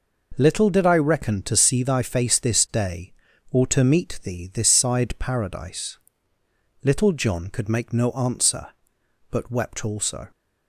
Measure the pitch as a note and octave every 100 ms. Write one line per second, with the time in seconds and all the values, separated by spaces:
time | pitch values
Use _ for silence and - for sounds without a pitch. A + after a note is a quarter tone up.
0 | _ _ _ - C#3+ - G#3+ F#3 F3 E3+
1 | D3 D#3+ - G2+ - A2 - B2 B2+ B2+
2 | A#2+ B2+ B2 - B2 G2+ - A#2 F#2+ F2
3 | - - _ _ - B2+ B2+ C#3+ C3 D#3+
4 | F3 - - F2 F2+ A#2 A2 - B2+ B2
5 | A#2+ - - B2+ F#2+ - F2 - - -
6 | _ _ _ _ _ _ _ _ C3+ C#3
7 | G#3 D3+ A#2 F2 F#2 - G#2+ A2+ A#2+ A#2
8 | A#2+ C3 B2 - - - - _ _ _
9 | _ _ _ A#2 - A#2+ - - A2+ G#2+
10 | - - - _ _ _